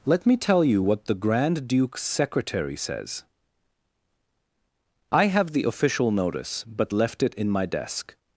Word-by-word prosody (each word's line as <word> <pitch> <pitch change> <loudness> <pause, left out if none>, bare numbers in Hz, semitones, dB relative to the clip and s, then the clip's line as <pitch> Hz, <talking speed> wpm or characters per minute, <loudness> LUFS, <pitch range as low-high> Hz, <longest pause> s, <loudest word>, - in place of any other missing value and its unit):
"Let 170 +6 +2
me 245 +1 +7
tell 195 -7 +3
you 105 -10 +3
what 105 +2 0
the 110 - 0
grand 125 - 0
duke's 130 0 0
secretary 70 +1 -2
says. - - -6 1.9
I 200 - +5
have 200 -4 +2
the 150 - 0
official 120 -1 +1
notice, 90 -4 -3
but 110 -2 -4
left 115 +5 0
it 130 - 0
in 105 0 -3
my 95 -2 0
desk. - - -6
115 Hz, 150 wpm, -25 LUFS, 105-155 Hz, 1.9 s, me